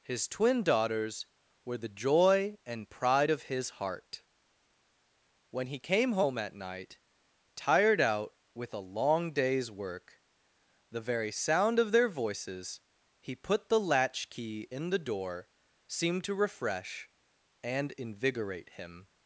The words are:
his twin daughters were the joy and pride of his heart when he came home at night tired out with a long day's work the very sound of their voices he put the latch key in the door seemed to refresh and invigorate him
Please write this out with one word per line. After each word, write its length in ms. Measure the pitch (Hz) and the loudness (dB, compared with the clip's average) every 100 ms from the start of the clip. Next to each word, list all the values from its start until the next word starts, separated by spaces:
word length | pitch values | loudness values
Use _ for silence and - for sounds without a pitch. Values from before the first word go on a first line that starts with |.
his 260 | - 123 - | -6 -6 -6
twin 360 | - 226 254 | 2 2 2
daughters 640 | 170 113 113 110 110 - - _ _ _ | 2 2 2 0 -4 -6 -14 _ _ _
were 140 | - 120 | -8 -6
the 120 | 107 | -6
joy 680 | 101 123 156 185 196 196 208 | -4 4 6 6 4 0 -8
and 240 | - 117 104 | -10 -10 -10
pride 420 | - 123 135 151 | -2 2 4 4
of 140 | 147 | 0
his 280 | - 131 127 | -2 -4 -4
heart 520 | - 98 90 _ - _ _ _ _ _ _ _ _ _ _ _ _ _ | -6 -6 -6 _ -16 _ _ _ _ _ _ _ _ _ _ _ _ _
when 160 | 123 127 | -8 -6
he 120 | 135 | -8
came 340 | - 196 254 | 0 2 2
home 240 | 190 143 123 | 2 2 0
at 180 | 104 | -6
night 440 | 101 92 92 95 - _ _ _ _ _ | -8 -10 -10 -12 -18 _ _ _ _ _
tired 440 | - - 165 214 202 | -6 2 4 6 4
out 340 | 123 107 104 _ _ | 2 2 -4 _ _
with 200 | 117 120 | -10 -8
a 60 | 107 | -8
long 540 | 92 101 135 160 170 | -6 -2 2 2 0
day's 360 | 143 131 135 117 | 0 2 2 -2
work 520 | 101 95 90 - _ _ _ _ _ _ _ _ | -8 -8 -10 -14 _ _ _ _ _ _ _ _
the 100 | 117 | -6
very 300 | 113 117 107 | -2 -2 -2
sound 480 | - - 160 214 233 | -2 2 4 4 2
of 120 | 220 | 6
their 160 | 226 240 | 6 6
voices 720 | 160 110 98 - 92 92 - _ _ _ _ | 2 -2 -2 -6 -8 -8 -12 _ _ _ _
he 160 | - | -10
put 340 | 127 - 214 _ | -10 0 0 _
the 100 | 220 | 2
latch 500 | 190 135 131 - - | 4 4 4 -2 -10
key 400 | - 113 107 - | -8 -8 -8 -8
in 200 | 131 170 | -6 -2
the 80 | 190 | -4
door 500 | 139 101 92 87 - _ _ _ _ | -2 -4 -4 -8 -12 _ _ _ _
seemed 380 | - 170 180 | -4 -2 -2
to 100 | 175 | -4
refresh 760 | 196 202 - 117 92 95 - - _ _ _ _ _ | -2 -2 -2 -4 -4 -8 -14 -16 _ _ _ _ _
and 300 | 120 131 143 | -4 -4 -4
invigorate 800 | - 117 101 131 131 101 92 - | -8 -10 -2 -2 -2 -6 -8 -12
him 360 | - 87 87 92 _ | -16 -14 -16 -20 _